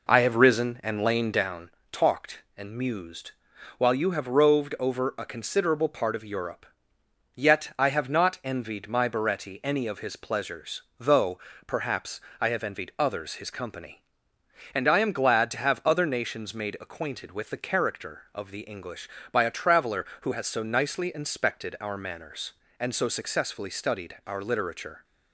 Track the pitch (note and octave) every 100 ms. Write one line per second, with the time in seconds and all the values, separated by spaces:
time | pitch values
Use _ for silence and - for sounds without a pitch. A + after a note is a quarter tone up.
0 | - B2 B2 A2+ B2+ A2+ A#2+ A#2+ A2 G#2+
1 | A2 A#2 A2+ G#2 F#2+ F2 - _ _ -
2 | D3+ G2+ - - _ - G2+ A2+ B2+ G#2+
3 | E2+ E2 - _ _ - - - B2 B2+
4 | F3+ E3 B2+ C3 D3+ D3 C#3+ C#3 C3 B2+
5 | C3 - A2 A#2+ - G3 F3+ D3+ D#3 -
6 | A2+ A2 G#2+ G2+ F2 - - _ _ _
7 | _ _ _ - C#3+ D3+ - - C3+ D3
8 | C3 D#3 F3+ - C3 C3 A2 G#2 G2+ A#2+
9 | B2 A2 A2 G2 - F#2+ C#3 C#3+ A#2 G2+
10 | G#2+ - - G#2+ F#2+ E2 - - _ _
11 | B2 C#3+ F#2+ F2+ - - - B2 B2 G2
12 | - - - - A2+ A#2 G#2+ G2+ F#2 -
13 | C#3+ G2 D#2+ - G2 - A#2 E2+ E2 -
14 | _ _ _ _ _ - - C3+ C3 F3
15 | A3 D3+ C3 A2+ A#2 A2+ C3+ C3 - D#3+
16 | E3+ B2 A#2 A2+ G#2 A2 G#2 - - -
17 | D#3 A#2+ D#2+ F#2 A2 C3 - F#3+ C3+ -
18 | F#2 D2+ - - G2 G2+ - G#2 F2 E2
19 | - - - B2 A#2 - F3+ E3+ B2+ G2
20 | - - C#3 A#2 - A#2 A2 A#2+ C#3+ -
21 | F3+ D#3 D3 - A2 - F#2 - G#2 G2
22 | F#2+ E2+ D#2 - - _ _ _ B2 -
23 | A#2+ - - - C#3+ - G2 - C#3 A2
24 | E2+ - - G2 G2+ A2+ F2+ D#2+ D#2 D#2+
25 | _ _ _